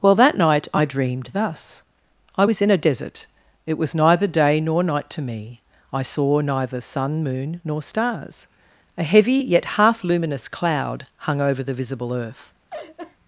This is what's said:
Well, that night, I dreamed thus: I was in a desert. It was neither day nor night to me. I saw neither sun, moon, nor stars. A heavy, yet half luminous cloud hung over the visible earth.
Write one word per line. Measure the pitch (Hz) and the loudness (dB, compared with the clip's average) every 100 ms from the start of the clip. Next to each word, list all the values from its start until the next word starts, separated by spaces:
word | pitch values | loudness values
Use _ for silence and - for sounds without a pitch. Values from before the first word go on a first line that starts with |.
Well, | 202 | 6
that | 196 269 - | 6 4 4
night, | 165 151 - | 2 2 0
I | - | 0
dreamed | 147 135 127 127 123 | 0 0 -2 -4 -6
thus: | 185 214 156 - - _ _ _ _ _ | -4 -4 -6 -14 -18 _ _ _ _ _
I | - | 0
was | 202 208 | 0 2
in | 208 | 2
a | 185 | 4
desert. | 156 117 - - - _ _ _ - | 2 0 -6 -12 -18 _ _ _ -8
It | 160 | -4
was | 160 160 | -2 4
neither | 160 170 196 | 4 4 2
day | 160 147 156 | 2 2 2
nor | 156 160 | 0 0
night | 180 147 - | 0 -2 -6
to | - | -8
me. | 131 113 107 120 _ _ _ | -6 -8 -10 -16 _ _ _
I | 135 | -6
saw | 131 - 139 147 | -4 0 2 2
neither | 143 135 127 123 | 2 -2 -2 -6
sun, | - 143 135 156 | -6 -4 -2 -2
moon, | 151 131 143 170 | -2 -4 -6 -8
nor | 156 151 | -6 -6
stars. | - 220 240 185 - - - _ _ _ _ - | -6 -4 -4 -4 -12 -18 -20 _ _ _ _ -6
A | |
heavy, | 156 208 208 262 | 6 6 6 0
yet | 262 170 - - | 2 2 2 2
half | 214 226 | 4 4
luminous | 175 175 165 139 - | 0 0 0 -4 -8
cloud | - 170 151 123 120 - _ | -4 -2 0 -2 -6 -12 _
hung | - 143 | -4 0
over | 143 135 | 0 0
the | 131 | -4
visible | 127 123 127 120 | -4 -6 -6 -4
earth. | 123 113 131 - _ _ 622 - - 330 _ | -4 -6 -12 -20 _ _ -16 -14 -16 -18 _